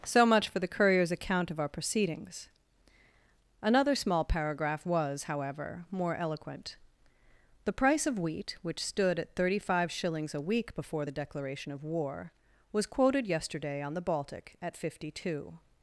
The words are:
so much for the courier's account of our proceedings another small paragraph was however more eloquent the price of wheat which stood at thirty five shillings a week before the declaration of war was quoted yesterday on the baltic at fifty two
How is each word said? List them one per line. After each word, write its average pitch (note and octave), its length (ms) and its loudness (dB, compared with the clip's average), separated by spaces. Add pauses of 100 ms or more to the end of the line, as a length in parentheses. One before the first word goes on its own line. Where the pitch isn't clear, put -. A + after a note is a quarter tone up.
so A#3+ 220 8
much A3 240 6
for - 100 -4
the F3+ 80 -2
courier's F#3 440 6
account F3+ 400 0
of D#3 80 -6
our D3 100 -2
proceedings E3+ 800 -2 (1120)
another C4 320 4
small F3 320 2
paragraph D3+ 600 -2
was D3+ 380 0
however D3 680 -6
more F3+ 240 -2
eloquent D#3 600 -8 (880)
the G#3 80 0
price C#4+ 340 4
of C4 100 0
wheat E3 460 -4
which E3 200 -6
stood F3+ 380 0
at - 160 -8
thirty F#3 240 2
five F3 320 0
shillings D#3 440 -4
a D3 60 -2
week G#3+ 360 -2
before D3+ 280 -4
the C#3+ 140 -4
declaration C#3 560 -6
of C#3+ 100 -8
war D#3+ 520 -4 (400)
was G#3 120 0
quoted C4 400 4
yesterday D3+ 560 -2
on C#3+ 120 -4
the F3 80 -4
baltic D3 600 -4
at E3+ 160 -8
fifty D#3 360 -8
two E3 480 -6 (220)